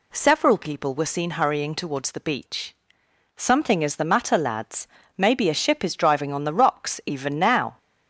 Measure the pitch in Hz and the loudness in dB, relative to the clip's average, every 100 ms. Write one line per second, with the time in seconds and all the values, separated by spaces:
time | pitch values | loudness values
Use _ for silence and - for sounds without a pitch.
0 | _ - 277 311 302 196 151 147 139 135 | _ 0 4 6 4 4 0 -4 -4 -2
1 | 156 - 170 156 147 147 147 156 175 139 | -2 -2 -4 0 0 0 -2 -6 -4 -4
2 | - 151 - 139 - - - _ _ _ | -4 -6 -4 -6 -8 -12 -12 _ _ _
3 | _ _ _ - - 262 302 185 147 - | _ _ _ -8 2 2 2 0 0 -2
4 | 156 220 - 208 135 110 113 - - _ | 0 0 2 0 0 -4 -8 -12 -14 _
5 | _ - 196 254 165 147 - 302 180 - | _ 0 0 2 0 0 0 0 -2 0
6 | 160 147 143 143 151 170 254 - - - | 2 2 -2 -4 -2 2 2 2 -10 -8
7 | - 139 139 147 190 240 113 - _ _ | -8 -6 -4 0 2 2 -2 -10 _ _